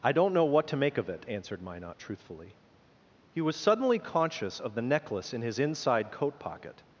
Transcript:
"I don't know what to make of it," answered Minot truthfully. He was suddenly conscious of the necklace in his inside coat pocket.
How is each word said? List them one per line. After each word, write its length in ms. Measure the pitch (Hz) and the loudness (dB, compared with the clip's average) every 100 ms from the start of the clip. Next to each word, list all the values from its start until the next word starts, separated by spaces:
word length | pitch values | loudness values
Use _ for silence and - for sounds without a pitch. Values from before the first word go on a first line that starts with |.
"I 80 | 123 | 4
don't 220 | 147 190 | 4 4
know 120 | 180 | 4
what 220 | 156 147 156 | 6 4 2
to 100 | 143 | 0
make 200 | 143 - | 2 0
of 120 | 92 | -4
it," 160 | 87 - | -8 -6
answered 340 | 104 - 92 | -8 -6 -10
Minot 380 | 92 87 87 87 | -8 -10 -12 -12
truthfully. 560 | - 101 - 82 87 - _ _ _ _ _ _ _ | -12 -12 -12 -16 -16 -20 _ _ _ _ _ _ _
He 120 | 165 | -2
was 140 | 160 | -2
suddenly 440 | 156 - 226 262 233 | 2 4 4 4 2
conscious 600 | - 160 160 - 98 - | 2 2 2 0 -6 -4
of 140 | 120 | -6
the 80 | 107 | -4
necklace 520 | 123 151 151 101 - | 0 0 0 -6 -4
in 100 | 120 | -6
his 160 | 117 107 | -4 0
inside 520 | 147 156 143 117 104 | -2 0 2 2 0
coat 280 | - 143 - | -2 -4 -4
pocket. 420 | - 80 - - _ _ | -12 -10 -14 -18 _ _